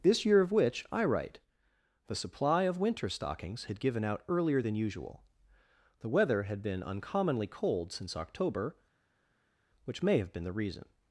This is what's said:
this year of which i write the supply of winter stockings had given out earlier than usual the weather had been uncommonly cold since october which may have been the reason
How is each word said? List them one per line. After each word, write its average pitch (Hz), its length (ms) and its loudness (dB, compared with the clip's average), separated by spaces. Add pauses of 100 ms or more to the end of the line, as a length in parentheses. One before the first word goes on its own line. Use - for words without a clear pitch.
this 190 220 4
year 208 160 8
of 180 100 0
which 170 400 4
i 226 120 0
write 101 360 0 (680)
the 101 100 -4
supply 147 460 2
of 185 160 0
winter 202 320 0
stockings 85 540 -6
had 101 160 -8
given 120 220 0
out 107 280 -2
earlier 160 320 2
than 110 160 -2
usual 98 480 -4 (760)
the 113 100 -8
weather 123 360 2
had 101 180 -6
been 92 220 -2
uncommonly 110 640 -2
cold 95 420 -2
since - 240 -10
october 113 640 -4 (1080)
which - 180 -6
may 185 160 4
have 92 140 -2
been 85 120 -6
the 90 80 -4
reason 104 340 -4 (240)